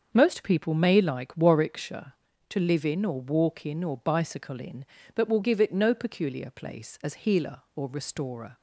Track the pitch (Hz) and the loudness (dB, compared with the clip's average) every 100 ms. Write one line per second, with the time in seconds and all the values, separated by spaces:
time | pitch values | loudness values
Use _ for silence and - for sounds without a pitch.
0 | _ 220 330 - - 165 - 160 180 196 | _ 4 4 2 0 0 2 2 6 6
1 | 185 127 127 - 165 156 156 - - 113 | 4 -4 -8 4 6 6 2 -4 -12 -12
2 | 135 _ _ _ _ 196 175 165 151 165 | -14 _ _ _ _ -2 0 0 0 -2
3 | 208 135 127 160 165 - 151 156 175 127 | -4 -6 -2 0 0 -2 -8 -6 -6 -4
4 | - 160 160 143 - 131 - 123 135 - | -2 0 -2 -8 -12 -12 -12 -14 -18 -20
5 | - - 220 220 214 208 214 185 214 240 | -10 -4 0 2 2 2 2 2 2 0
6 | 226 - 151 131 135 - - 117 110 - | -4 -4 -4 -4 -10 -12 -12 -12 -16 -10
7 | 156 - 220 190 143 123 _ - 139 143 | -10 -4 0 0 0 -10 _ -8 -8 -8
8 | - - 131 120 113 - | -8 -8 -8 -8 -14 -16